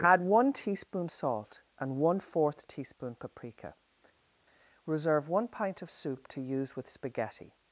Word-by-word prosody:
Add 180 +1 +10
one 225 +9 +7
teaspoon 195 -7 -3
salt 110 -9 -3 0.2
and 135 -1 -4
one 170 +6 +4
fourth 150 -5 0
teaspoon 125 -3 -9
paprika. 120 -1 -13 1.1
Reserve 155 -1 +2
one 200 +7 +3
pint 210 -4 -4
of 180 -3 -10
soup 135 -3 -6
to 135 - -8
use 135 0 -3
with 130 - -9
spaghetti. - - -6
155 Hz, 140 wpm, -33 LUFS, 135-185 Hz, 1.1 s, Add